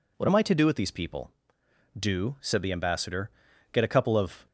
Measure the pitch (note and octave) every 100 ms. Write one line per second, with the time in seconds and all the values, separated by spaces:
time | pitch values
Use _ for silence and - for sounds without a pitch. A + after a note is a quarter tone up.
0 | _ _ C3 G3+ G#3+ D#3+ D#3 C#3 F#2+ -
1 | E2 C#2+ - _ _ _ _ _ _ G#2+
2 | G#2 F#2 G#2+ C#3 - G#2+ F#2+ F2 F2 E2+
3 | - F2+ G2 _ _ _ _ A#2+ A2+ C#3
4 | B2 A2 F#2 - _